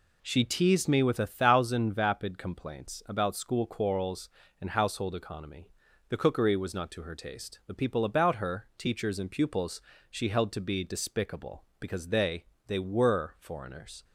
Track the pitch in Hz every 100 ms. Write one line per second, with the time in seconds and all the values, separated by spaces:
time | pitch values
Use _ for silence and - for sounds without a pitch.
0 | _ _ - 127 120 - 180 185 - 139
1 | 127 120 107 - 123 127 117 120 113 101
2 | 107 101 101 90 92 87 - 71 - -
3 | - 101 101 - - 123 113 - 104 95
4 | 92 90 - _ - _ 101 110 104 -
5 | 98 87 - 78 76 71 87 _ _ _
6 | _ 117 156 127 110 98 95 95 85 -
7 | 82 80 71 67 - - - - 131 120
8 | 110 151 175 117 92 92 - - 127 110
9 | 110 98 92 - 147 101 87 - - -
10 | _ - 113 113 110 107 95 98 87 92
11 | - - 101 82 67 - _ _ 95 95
12 | 85 110 92 85 _ _ - 98 92 107
13 | 123 98 78 - - 80 65 67 - -
14 | _